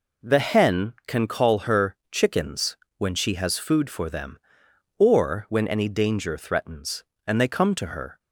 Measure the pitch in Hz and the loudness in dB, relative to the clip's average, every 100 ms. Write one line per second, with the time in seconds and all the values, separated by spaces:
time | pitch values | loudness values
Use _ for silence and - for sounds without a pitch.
0 | _ _ 117 139 - 226 156 90 104 - | _ _ 0 0 4 4 4 2 -2 -8
1 | - 123 110 - 120 104 120 107 98 _ | -6 -4 -2 2 2 2 2 2 2 _
2 | _ - 208 - 78 69 - - _ _ | _ 0 0 0 -4 -6 -6 -8 _ _
3 | 98 90 - 90 90 - - 156 143 - | -4 -2 -4 -2 -4 -4 0 0 0 -6
4 | 82 80 69 - _ _ _ _ _ _ | -6 -6 -12 -16 _ _ _ _ _ _
5 | 214 190 73 95 - 110 110 107 104 101 | 6 6 2 -4 -2 -2 0 0 -2 0
6 | 107 107 87 76 - 87 - 76 69 - | 0 0 -4 -8 -2 -4 -4 -12 -10 -12
7 | _ _ - 110 127 - 196 190 87 73 | _ _ -4 0 0 0 0 0 -6 -8
8 | 65 - _ | -12 -16 _